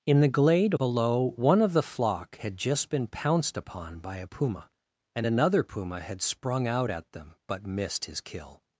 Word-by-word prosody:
In 145 -1 +5
the 145 - +7
glade 165 +8 +4
below 120 0 +1
one 140 - +5
of 215 -5 +3
the 160 -2 +4
flock 105 -8 -3
had 105 -5 -8
just 135 +9 0
been 140 -5 -1
pounced 150 +7 0
upon 85 -2 -10
by 95 +3 -10
a 90 - -10
puma, 105 +2 -5 0.4
and 115 0 -2
another 125 - +3
puma 90 -3 -8
had 90 +3 -10
sprung 125 -1 -1
out 120 -1 0
at 85 -5 -8
them, 80 0 -17
but 100 +1 -7
missed 100 -1 -4
his - - -7
kill. - - -14
120 Hz, 190 wpm, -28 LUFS, 95-145 Hz, 0.4 s, the